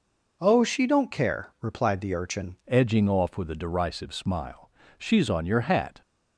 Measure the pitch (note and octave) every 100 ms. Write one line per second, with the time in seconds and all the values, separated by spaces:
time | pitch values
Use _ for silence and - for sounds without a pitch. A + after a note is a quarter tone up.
0 | _ _ _ _ F3+ A#3+ A3+ - B3+ C#4+
1 | C4 - A2+ C#2 - _ A2+ - A2+ F#2+
2 | G2 F2 F2+ - F2+ F2+ - B2+ A#2 A2+
3 | G2+ G2 F2+ - E2 D#2+ E2+ F2 F2 -
4 | - - G2 F2 C2 - - _ - _
5 | - A3 B2+ F2 E2 A#2 A#2+ D#3+ C2+ -
6 | _ _ _